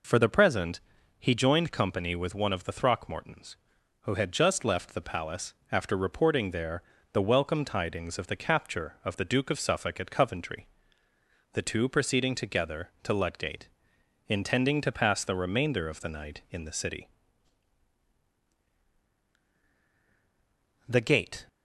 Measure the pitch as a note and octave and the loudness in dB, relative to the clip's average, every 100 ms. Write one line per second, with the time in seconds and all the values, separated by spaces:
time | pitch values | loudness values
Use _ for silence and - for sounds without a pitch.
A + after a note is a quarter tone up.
0 | - A#2 A2+ - G3+ A2+ E2+ F2 _ _ | 4 4 6 6 6 6 -2 -6 _ _
1 | _ _ - A#2 C3 D#3 E3+ - G2 F2+ | _ _ 0 4 4 4 2 0 0 0
2 | F2 F2 F2+ G2 G#2 F#2 - - C3 A2 | -4 -2 -2 0 0 0 -4 0 2 2
3 | - D#2+ - - - - _ _ _ _ | -2 -10 -10 -18 -20 -20 _ _ _ _
4 | - G2+ F#2+ - E3+ - A#2 F2 - - | -6 -2 -2 2 2 2 0 -2 -2 -10
5 | - F2 D#2+ F2 - _ _ G2+ - G2 | -6 -6 -6 -8 -10 _ _ -2 0 0
6 | F#2+ - D#3+ D3 G2 F2+ E2 E2+ _ _ | 0 2 2 2 -2 -4 -6 -8 _ _
7 | _ G#2+ G2 B2+ C#3 D#3 C#3+ G2+ E2+ E2+ | _ 0 4 2 4 -2 -2 -2 -2 -4
8 | E2 - F2 G#2 - D#3+ - - D2+ - | -8 -8 -8 -6 0 0 0 -8 -8 -6
9 | - - F#2 C3 C3+ D3+ - E2 F2+ - | -8 -4 0 0 0 -4 -2 -2 -4 -6
10 | F#2+ - C3+ F2+ - - - _ _ _ | -6 0 0 0 -10 -12 -14 _ _ _
11 | _ _ _ _ _ - - A2 B2+ D3+ | _ _ _ _ _ -6 -2 0 2 0
12 | B2+ B2+ C3 - A2 F#2+ E2 D#2 E2 _ | 2 0 0 -2 -2 -2 -2 -6 -10 _
13 | - G#2 F2 - D#2 - - _ _ _ | -2 0 0 -4 -8 -8 -18 _ _ _
14 | _ _ _ G#2 G2 B2+ C3 D3 C#3 - | _ _ _ -2 2 2 2 0 -2 2
15 | A2 G2 - F#2 F2+ A2 D3+ A2 D#2+ D2+ | 2 2 0 -2 0 0 0 -2 -4 -8
16 | E2 D#2 D2+ D2 _ F2+ D2+ - F#2 D2+ | -10 -10 -12 -14 _ -12 -10 -6 -6 -8
17 | - _ _ _ _ _ _ _ _ _ | -14 _ _ _ _ _ _ _ _ _
18 | _ _ _ _ _ _ _ _ _ _ | _ _ _ _ _ _ _ _ _ _
19 | _ _ _ _ _ _ _ _ _ _ | _ _ _ _ _ _ _ _ _ _
20 | _ _ _ _ _ _ _ _ - A#2+ | _ _ _ _ _ _ _ _ 2 2
21 | A2+ C3+ - - - _ | 6 4 4 -12 -16 _